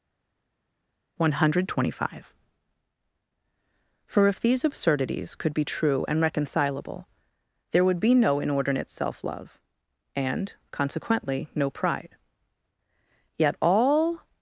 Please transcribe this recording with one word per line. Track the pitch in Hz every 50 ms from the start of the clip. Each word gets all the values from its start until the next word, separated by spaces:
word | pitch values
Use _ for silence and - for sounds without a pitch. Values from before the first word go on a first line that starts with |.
| _ _ _ _ _ _ _ _ _ _ _ _ _ _ _ _ _ _ _ _ _ _ _
One | - 165 156
hundred | 139 143 156 151 156 180 185
twenty | - - - 127 160 - - -
five | - - 151 - - _ _ _ _ _ _ _ _ _ _ _ _ _ _ _ _ _ _ _ _ _ _ _ _ _ _ _ _ _ _ _ _ _ _ _
For | _ - 214 202
if | 202 196 -
these | - 233 254 254 -
absurdities | 294 - - - 175 151 139 135 - - - - 175 -
could | _ - 156
be | 147 156 147
true | - - - - 151 139 127 -
and | - 151 160
reconcilable, | 165 156 - 156 151 - - 165 143 143 139 135 - - - - 180 _ _ _ _ _ _ _ _ _ _ _ _ _
there | - 180 180
would | 185 180 170
be | 196 233 254
no | 254 226 151 143 143
inordinate | 151 147 143 139 135 147 135 135 - -
self | - - 139 - 131 - -
love, | - - - - - _ _ _ _ _ _ _ _ _ _ _ _ _
and, | 143 135 131 135 156 190 196 - _ _ _
consequently, | - - 143 139 - 160 - - 226 220 - 143 135 135 151 - _
no | 156 139 139
pride. | _ - - 175 143 - - - - _ _ _ _ _ _ _ _ _ _ _ _ _ _ _ _ _ _ _ _ _ _ _ _
Yet | - 160 143 - _ -
all | 165 190 214 247 269 294 311 320 339 339 330 _ _ _ _